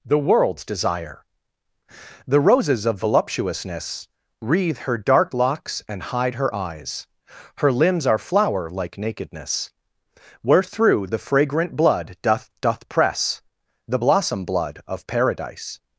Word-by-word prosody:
THE 150 - +2
WORLD'S 145 - +2
DESIRE 85 -5 -4 1.0
The 145 +3 +4
roses 140 - +4
of 110 -4 0
voluptuousness 110 +1 -2 0.3
Wreathe 160 +3 0
her 120 -3 -2
dark 125 +5 +4
locks 130 +4 -1
and 100 -3 -8
hide 125 +8 -2
her 135 0 -1
eyes; 80 -8 -6 0.5
Her 145 - +3
limbs 165 +3 +2
are 110 - +5
flower 200 - +1
like 90 +2 -7
nakedness, 110 +2 -5 0.7
Wherethrough 185 - +4
the 110 +3 -3
fragrant 150 +5 +1
blood 155 - +2
doth 110 0 +1
doth - - -1
press, - - +1 0.4
The 130 +2 -1
blossom 125 - +2
blood - - -3
of - - -8
Paradise. - - -3
125 Hz, 125 wpm, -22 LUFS, 100-150 Hz, 1.0 s, are